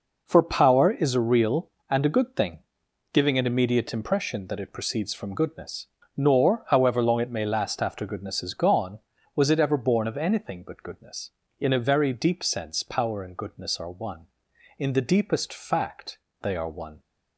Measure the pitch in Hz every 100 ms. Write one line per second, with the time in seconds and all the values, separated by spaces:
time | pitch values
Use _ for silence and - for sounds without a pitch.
0 | _ _ _ 170 165 - 143 127 165 269
1 | 143 123 117 120 110 143 - _ _ 135
2 | 147 233 254 - 92 80 _ _ _ _
3 | _ 147 143 131 123 123 123 120 110 117
4 | 107 196 - 110 92 101 95 - - 113
5 | 98 - 104 95 95 - 78 - - _
6 | _ - 143 131 147 226 - 135 127 120
7 | 117 117 120 117 107 110 98 - 104 -
8 | 104 98 98 - 90 - 180 156 92 104
9 | _ _ _ - 139 156 147 143 120 117
10 | 113 120 165 220 - 90 87 - - -
11 | - - - _ _ _ 139 131 120 143
12 | 143 117 165 185 - - 80 - - -
13 | 117 104 92 90 104 - 90 - 85 90
14 | 110 85 82 _ _ _ _ _ 139 131
15 | 117 190 202 151 - - - 143 92 -
16 | - - _ _ 101 90 82 80 80 76
17 | _ _ _